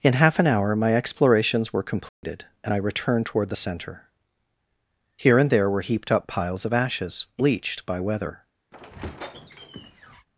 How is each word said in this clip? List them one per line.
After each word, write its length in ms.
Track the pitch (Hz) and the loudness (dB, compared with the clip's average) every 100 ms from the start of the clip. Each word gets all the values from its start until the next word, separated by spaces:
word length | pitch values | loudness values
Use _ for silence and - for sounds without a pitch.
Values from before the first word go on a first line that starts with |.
In 100 | 139 | 2
half 260 | 127 160 - | 4 4 4
an 80 | 170 | 2
hour 280 | 110 101 | 2 0
my 200 | 107 110 | 0 2
explorations 760 | 117 - - 139 110 107 117 110 | 2 0 2 4 4 2 -2 -2
were 120 | 101 | -4
completed 640 | - 101 - _ 82 80 - _ | -4 -8 -8 _ -12 -12 -18 _
and 100 | - | -4
I 60 | 101 | -2
returned 480 | 104 - - 120 | -2 -4 -2 -2
toward 240 | 113 113 98 | 0 -2 0
the 80 | |
center. 480 | 95 - 85 - 90 _ _ _ _ _ _ _ _ _ _ _ _ | 2 2 -2 -10 -16 _ _ _ _ _ _ _ _ _ _ _ _
Here 220 | 139 120 | 4 4
and 100 | 143 | 4
there 220 | 113 98 | 2 2
were 100 | 98 | -2
heaped 300 | 92 113 - | -2 -4 0
up 160 | 110 - | -2 0
piles 400 | - 87 92 110 | -6 -4 -4 -2
of 60 | |
ashes, 520 | 120 123 - 90 - - - | -2 -2 -6 -6 -6 -6 -2
bleached 480 | 143 113 - - - | 0 0 -6 -10 -6
by 120 | 90 | -4
weather. 420 | 95 107 85 - _ _ _ - - - - - - - - - 1077 1077 - _ - - _ | -4 -4 -6 -10 _ _ _ -20 -20 -14 -14 -12 -16 -16 -20 -20 -20 -20 -20 _ -20 -20 _